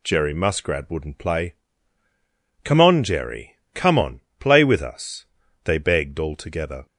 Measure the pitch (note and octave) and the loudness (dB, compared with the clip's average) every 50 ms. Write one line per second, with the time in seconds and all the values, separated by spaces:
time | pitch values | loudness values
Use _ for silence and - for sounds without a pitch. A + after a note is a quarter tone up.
0 | _ - F#2+ D#2+ D2+ D2 D2 E2 F#2+ G2+ G2 - _ - D2+ C#2 C#2+ _ E2+ D#2 | _ -2 0 0 0 -2 -2 -2 -2 -2 -2 -4 _ -6 -6 -6 -6 _ -10 -8
1 | C#2 D2+ C#2 _ - F2 E2+ E2 F2 F2 _ _ _ _ _ _ _ _ _ _ | -8 -10 -14 _ -4 -4 -2 -2 -4 -6 _ _ _ _ _ _ _ _ _ _
2 | _ _ _ _ _ _ _ _ _ _ _ _ _ - D3+ D#3 E3+ F3+ F3+ D#3+ | _ _ _ _ _ _ _ _ _ _ _ _ _ 2 4 6 6 6 6 4
3 | A#2 G2+ F2+ C#2+ B1 A#1 A#1 A1+ A1 - _ _ _ _ _ - - F#3 D#3+ C3+ | 0 -2 -4 -4 -4 -6 -10 -12 -14 -18 _ _ _ _ _ 0 0 2 2 2
4 | D#2 C2 A#1 - _ _ _ _ - C3+ C#3 D3+ D3+ C3+ A#2 F2 C#2+ B1+ - - | 0 -2 -6 -14 _ _ _ _ 2 4 6 6 6 6 2 0 0 -10 -12 -14
5 | - - - - _ _ _ _ _ _ _ _ _ - E2 D#2 D2+ F2 F2 E2 | -16 -16 -16 -18 _ _ _ _ _ _ _ _ _ -4 -4 -2 0 2 0 0
6 | D2 C#2+ C#2+ D#2+ D#2+ D#2 D2+ - - E2 D2+ E2 D#2 C#2+ C#2+ C2 - _ _ | 0 -2 -6 -6 -6 -6 -6 -10 -14 -10 -8 -8 -8 -8 -10 -16 -16 _ _